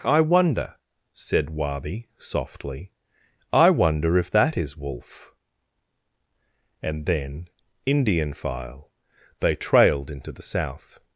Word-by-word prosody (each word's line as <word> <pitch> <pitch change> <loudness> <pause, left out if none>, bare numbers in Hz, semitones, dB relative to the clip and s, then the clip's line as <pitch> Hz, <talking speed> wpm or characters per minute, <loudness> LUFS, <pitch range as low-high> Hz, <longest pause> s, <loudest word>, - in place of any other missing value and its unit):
"I 155 - +5
wonder," 170 -3 +2 0.4
said 75 - -1
Wabi 75 +8 -5
softly. 70 +8 -6 0.6
"I - - +8
wonder 80 +2 +2
if 90 0 +1
that 150 +9 +3
is - - -3
Wolf?" 70 -4 -10 1.5
And 75 -1 -5
then, 75 -1 -2 0.4
Indian 105 - +2
file, 65 +2 -8 0.5
they - - +2
trailed 70 +1 +4
into 70 -2 -9
the - - -12
south. - - -4
75 Hz, 110 wpm, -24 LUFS, 70-105 Hz, 1.5 s, I